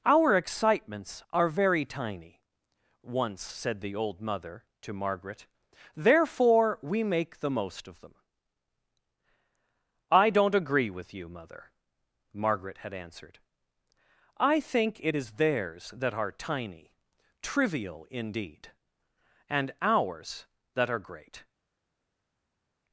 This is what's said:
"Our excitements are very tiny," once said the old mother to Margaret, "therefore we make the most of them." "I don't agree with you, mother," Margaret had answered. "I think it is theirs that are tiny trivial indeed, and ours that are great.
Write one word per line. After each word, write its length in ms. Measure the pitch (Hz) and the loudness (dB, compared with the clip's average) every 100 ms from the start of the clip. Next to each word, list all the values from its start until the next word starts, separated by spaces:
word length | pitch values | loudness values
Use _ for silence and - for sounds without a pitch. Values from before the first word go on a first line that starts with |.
"Our 300 | 233 302 320 | 6 6 6
excitements 880 | 190 - - 220 208 - 104 95 - - | 4 2 0 2 2 -2 -10 -10 -16 -4
are 160 | 170 170 | 0 2
very 380 | 151 196 170 | 4 4 4
tiny," 560 | 143 - 113 92 82 _ _ _ _ _ _ _ | 0 -4 -6 -6 -12 _ _ _ _ _ _ _
once 380 | - 123 117 95 | -4 -2 -2 -4
said 400 | - - 127 104 | -12 -6 -6 -4
the 120 | 101 | -6
old 260 | 101 110 90 | -4 -4 -4
mother 460 | 110 98 82 95 _ _ | -4 -4 -6 -16 _ _
to 120 | - | -12
Margaret, 520 | 98 98 95 95 - - _ _ _ - | -6 -4 -4 -8 -14 -18 _ _ _ -20
"therefore 840 | - 165 311 302 - 240 226 220 185 | 0 4 4 2 4 6 6 4 -2
we 220 | 143 214 | -4 -2
make 360 | 220 170 160 - | 0 0 -2 -4
the 120 | 147 | -2
most 360 | 127 95 - - | -2 -2 -8 -16
of 120 | 87 | -18
them." 160 | 80 _ _ _ _ _ _ _ _ _ _ _ _ _ _ _ _ _ _ _ _ | -20 _ _ _ _ _ _ _ _ _ _ _ _ _ _ _ _ _ _ _ _
"I 220 | 175 220 | 6 6
don't 240 | 196 202 | 4 4
agree 340 | 196 151 139 113 | 2 2 0 0
with 240 | 90 85 | -6 -10
you, 160 | 98 85 | -12 -12
mother," 420 | 85 82 82 - _ _ _ _ _ _ | -14 -16 -18 -20 _ _ _ _ _ _
Margaret 460 | 101 107 104 95 - | -2 0 0 -4 -10
had 160 | 104 | -10
answered. 440 | 95 85 - 85 - _ _ _ _ _ _ _ _ _ - | -10 -12 -16 -20 -20 _ _ _ _ _ _ _ _ _ -2
"I 220 | 269 311 | 2 2
think 400 | - 240 220 214 | 2 0 0 0
it 180 | 156 | -2
is 180 | 151 117 | -2 -6
theirs 600 | 107 156 135 90 85 - 107 | 0 2 2 -4 -8 -16 -4
that 180 | 127 | -4
are 160 | 107 101 | -2 -4
tiny 640 | - - 143 110 82 - _ _ _ _ _ | -6 -6 -4 -6 -12 -20 _ _ _ _ _
trivial 640 | - 277 247 151 98 78 - | -4 0 0 -2 -6 -10 -12
indeed, 640 | 127 110 110 90 76 - _ _ _ _ _ _ _ _ | -8 -6 -6 -8 -12 -20 _ _ _ _ _ _ _ _
and 260 | 147 135 - | -4 -4 -2
ours 680 | 196 220 101 80 - - - _ _ | 2 2 2 -6 -14 -16 -18 _ _
that 160 | 127 120 | -2 0
are 80 | 117 | 0
great. 480 | 92 82 73 - _ _ _ _ _ _ _ _ _ _ _ _ _ _ _ | -4 -16 -16 -20 _ _ _ _ _ _ _ _ _ _ _ _ _ _ _